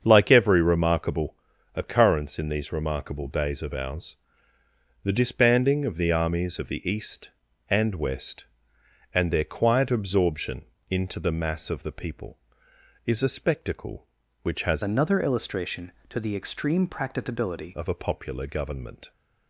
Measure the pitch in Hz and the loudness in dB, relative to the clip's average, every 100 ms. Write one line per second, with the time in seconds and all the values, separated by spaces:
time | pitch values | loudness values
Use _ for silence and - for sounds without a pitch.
0 | 113 110 101 120 110 90 85 85 82 85 | 8 6 8 6 8 4 6 4 2 2
1 | - 80 78 _ _ _ _ - - - | 0 -2 -4 _ _ _ _ -10 -2 6
2 | 110 78 73 - 78 76 73 80 78 73 | 6 6 -2 -6 -4 -4 -4 -4 -2 -4
3 | - 73 67 80 73 71 76 71 65 73 | -6 -8 -4 -2 -2 -2 -6 -6 -6 -6
4 | - - _ _ _ _ _ _ _ _ | -10 -12 _ _ _ _ _ _ _ _
5 | 98 101 123 - 120 123 127 147 139 82 | -2 0 0 4 4 6 4 0 -2 0
6 | 85 82 82 85 90 - 71 76 - 107 | 2 2 2 0 -2 -4 -6 -4 -2 -4
7 | - - - _ _ _ _ 101 110 90 | -6 -12 -18 _ _ _ _ 0 0 -2
8 | 69 65 - - - _ _ _ _ _ | -4 -4 -8 -12 -20 _ _ _ _ _
9 | _ 92 87 80 78 - 117 123 131 120 | _ 0 2 2 0 0 2 2 2 -2
10 | 98 98 87 76 - 65 - _ _ 92 | 2 2 2 0 -8 -10 -14 _ _ -2
11 | 92 - 85 82 82 78 - 78 78 - | -2 -2 -2 0 -2 -4 -6 -6 -6 -8
12 | 85 - - - _ _ _ _ _ _ | -10 -8 -14 -16 _ _ _ _ _ _
13 | - 113 131 - - 151 - - - 53 | -2 0 0 0 -2 -2 -4 -8 -10 -12
14 | _ _ _ _ 85 80 - 80 101 110 | _ _ _ _ -4 -2 -2 -2 0 0
15 | 156 196 - 123 - 98 90 - 90 _ | 2 0 0 -2 -2 -6 -6 -8 -12 _
16 | _ 120 107 101 - - 147 175 180 - | _ -6 -4 -4 -6 -4 0 0 0 -2
17 | 135 - 123 117 104 85 82 - 78 87 | -6 -4 -4 -4 -4 -4 -8 -6 -4 -4
18 | - 80 - 65 69 78 71 69 58 - | -4 -4 -6 -6 -6 -6 -4 -6 -8 -14
19 | - _ _ _ | -20 _ _ _